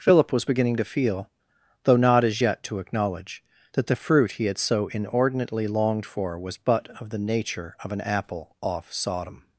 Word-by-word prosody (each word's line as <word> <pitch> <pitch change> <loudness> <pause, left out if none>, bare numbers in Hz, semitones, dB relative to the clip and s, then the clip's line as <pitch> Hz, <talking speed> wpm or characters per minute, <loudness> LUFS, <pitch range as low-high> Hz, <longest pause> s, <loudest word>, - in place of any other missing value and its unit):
Philip 165 -6 +6
was 125 - +2
beginning 125 -3 +1
to 110 - 0
feel, 110 -9 -2 0.5
though 125 -2 +7
not 120 -1 +6
as 110 -1 +1
yet - - +1
to 105 - -5
acknowledge, 95 -1 -4 0.3
that - - 0
the - - +2
fruit 140 - +3
he 115 - -3
had 100 -1 -2
so 105 -3 +4
inordinately 120 0 -1
longed 110 0 0
for 95 -6 -5
was 90 +1 -7
but 120 -3 0
of 110 -3 -12
the 110 - -5
nature 105 -5 -3
of 100 - -7
an 100 - -4
apple 100 -6 -5
off - - -5
Sodom. 90 -1 -4
110 Hz, 190 wpm, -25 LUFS, 100-120 Hz, 0.5 s, though